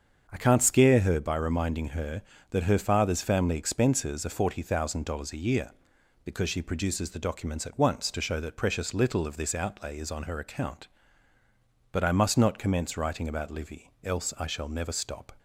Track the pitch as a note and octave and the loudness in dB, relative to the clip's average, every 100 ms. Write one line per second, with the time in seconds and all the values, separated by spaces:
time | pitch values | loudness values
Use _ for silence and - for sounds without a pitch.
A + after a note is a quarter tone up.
0 | _ _ _ G2 B2+ B2 - - C3 B2+ | _ _ _ 0 4 6 6 8 8 8
1 | F#2+ D#2+ D2+ D#2+ D#2+ E2+ E2+ D#2+ D#2 D#2+ | 6 2 2 0 2 2 0 -2 -4 -4
2 | D2 E2+ - - _ F#2+ F2 G2+ - G#2 | -6 -8 -12 -20 _ 0 4 2 4 2
3 | G2+ F2 - F#2+ F2 D#2+ - - B2+ C3 | 4 0 2 2 2 0 -2 2 2 2
4 | - D2+ E2 - F#2+ - E2+ F2 D#2 E2 | -2 -6 -6 -2 -2 -2 -2 -2 0 -4
5 | D#2 D2 C#2+ D#2 G2 B2+ - _ _ _ | -4 -6 -6 -4 -2 -2 -4 _ _ _
6 | _ _ - - F2+ F#2 - E2+ G2 - | _ _ -12 -2 -2 -2 -4 -4 -2 -2
7 | E2+ E2 F2+ - F2 D#2+ - - C#3+ - | -6 -4 -6 -4 -6 -6 -8 0 0 0
8 | - - - D#2+ D#2+ - G#2 - - F#2+ | -6 -6 -4 -4 -4 -2 -2 -2 -4 0
9 | B2 G2 D2+ D2 D#2 E2+ G2 - D2+ D2+ | 0 0 -2 -4 -4 -2 -4 -6 -10 -8
10 | D#2 D#2 D#2 D#2+ D2 - F#2 B1 - _ | -8 -8 -6 -8 -8 -6 -8 -8 -20 _
11 | _ _ _ _ _ _ _ _ _ F#2 | _ _ _ _ _ _ _ _ _ -2
12 | F2 F2+ G#2 - A2 - G2 F2+ E2 - | 2 4 4 6 4 2 0 0 0 -4
13 | D#2 - D#2+ D#2 D2+ D#2 D#2 D2+ - _ | -4 -4 -6 -6 -6 -10 -10 -14 -18 _
14 | F#2+ F2+ - - D#2+ - D2 D#2+ E2 - | -4 -4 -4 -6 -6 -6 -6 -6 -4 -6
15 | - - - - | -6 -10 -14 -20